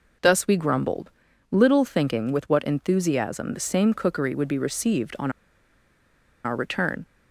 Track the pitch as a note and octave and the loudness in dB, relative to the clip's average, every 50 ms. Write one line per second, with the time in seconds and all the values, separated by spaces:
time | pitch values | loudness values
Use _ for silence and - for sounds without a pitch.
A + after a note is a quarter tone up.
0 | _ _ _ _ - F3 F#3 - - - G3+ F3+ D#3+ D3 C3 C3 C3+ - - - | _ _ _ _ 4 4 4 4 2 2 2 2 2 0 0 0 0 -2 -4 -6
1 | - - _ _ _ _ _ _ _ _ - F#3+ A#3 C4 C#4 C#4+ C4 - - F3 | -10 -14 _ _ _ _ _ _ _ _ 4 4 6 6 6 4 2 2 0 0
2 | D3 C3+ B2+ A2+ A2 B2 C#3 C#3+ - - D#3+ D3 - - D3 C#3+ _ - F#3 F#3+ | 0 0 0 -2 -2 -2 -2 -4 0 2 0 2 2 0 -4 -2 _ 0 0 0
3 | F3 E3+ C#3 B2+ A2 - - - - - - - - - - F#3 G3+ A3 G#3+ - | 0 0 0 0 -2 -4 -6 -8 -8 -8 -6 -6 -6 -2 0 2 2 2 0 0
4 | - F3+ - - C#3 C3 C3 C#3 D3 C#3+ C#3+ C3+ C3 B2 - - - A#3 G#3+ C3 | -2 -2 -2 0 -4 -2 -2 -2 -2 -2 -2 -4 -4 -4 -6 -2 -2 0 0 0
5 | A2 - - - C#3 C3+ B2+ _ _ _ _ _ _ _ _ _ _ _ _ _ | -2 -4 -6 -6 -6 -6 -6 _ _ _ _ _ _ _ _ _ _ _ _ _
6 | _ _ _ _ _ _ _ _ - A#2+ A#2+ A2+ C3+ - - - F3+ - - - | _ _ _ _ _ _ _ _ -6 -4 -4 -4 -4 -4 -4 -4 -2 -4 -4 -6
7 | - _ _ _ _ _ | -12 _ _ _ _ _